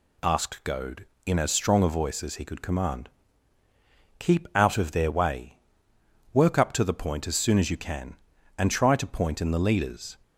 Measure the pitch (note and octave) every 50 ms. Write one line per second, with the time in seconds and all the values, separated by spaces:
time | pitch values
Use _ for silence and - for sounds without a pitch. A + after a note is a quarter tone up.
0 | _ _ _ _ - F2 E2 D2+ - - - - _ - C#2 C2 C2 B1+ B1+ -
1 | - _ _ _ _ F#2+ F2+ F2 D2+ D2 - - - - G#2 G#2 F#2+ E2 D#2 E2
2 | D#2+ C#2 - - - D2+ - - D2 - - - - - F2+ F#2 F#2 D#2+ C#2 B1
3 | - - _ _ _ _ _ _ _ _ _ _ _ _ _ _ _ _ _ _
4 | _ _ _ _ - - F3 E3+ - - _ G2+ G#2 G2+ - G#2+ F2+ D2+ - E2+
5 | D#2+ D#2+ C#2+ E2+ F2 D#2+ C2+ B1 B1 B1+ - _ _ _ _ _ _ _ _ _
6 | _ _ _ _ _ _ - B2+ D#3 E3+ - D3+ C3 - - - G#2+ F2 F2 -
7 | - D#2+ D2 D2+ - E2+ D#2+ - - A#2 G#2+ G2+ F2 - F2 - - - D#2+ C#2
8 | B1+ C2 - _ _ _ _ _ _ _ _ - F#2+ F#2+ - - B2+ B2+ C#3 -
9 | - F2+ - - F2+ D#2+ D2+ - E2 D#2+ E2 E2 F2+ G#2 A2 G2 C#2+ B1+ A#1+ -
10 | - - - _ _ _ _